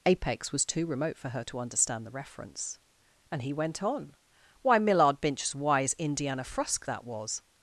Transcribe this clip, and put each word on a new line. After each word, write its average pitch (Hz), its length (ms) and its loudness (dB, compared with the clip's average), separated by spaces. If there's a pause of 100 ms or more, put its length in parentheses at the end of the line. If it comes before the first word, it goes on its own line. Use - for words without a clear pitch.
Apex 180 460 2
was 139 140 0
too 165 200 -2
remote 151 320 -4
for - 120 -8
her 117 160 -6
to 131 140 -8
understand 117 460 -2
the 113 60 -14
reference, - 680 -12 (520)
and 151 100 -4
he 139 120 -4
went 156 300 -4
on: 202 300 -4 (480)
"Why, 247 180 6
Millard 170 420 6
Binch's - 340 -2
wise 139 440 2
Indiana 143 440 -2
Frusk - 440 -4
that 117 200 -6
was. 110 360 -8 (220)